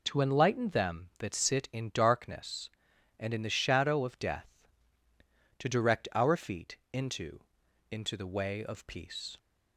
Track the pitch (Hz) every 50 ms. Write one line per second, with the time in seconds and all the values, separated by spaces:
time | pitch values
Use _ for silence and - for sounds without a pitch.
0 | _ - - 143 139 135 135 143 156 190 233 262 247 214 - 117 95 90 85 82
1 | 92 - _ _ - 104 - - - - 135 135 - - - 113 113 110 _ -
2 | 113 113 120 - - - 87 - - - - - - - _ _ _ _ _ _
3 | _ _ _ - 117 113 117 110 110 107 - - - - 131 131 139 147 151 147
4 | 127 127 - _ - 90 76 76 - - _ _ _ _ _ _ _ _ _ _
5 | _ _ _ _ _ _ _ _ _ _ _ _ - 131 117 123 113 117 113 -
6 | - - - 107 120 143 170 170 - - 98 82 82 - - _ _ _ - 131
7 | 135 131 - - 92 76 - - _ _ _ _ _ _ _ _ _ _ 110 110
8 | 107 - 113 95 95 92 92 101 98 98 101 104 110 - 110 - - - - 90
9 | 82 - - - - - - - _ _ _ _ _ _ _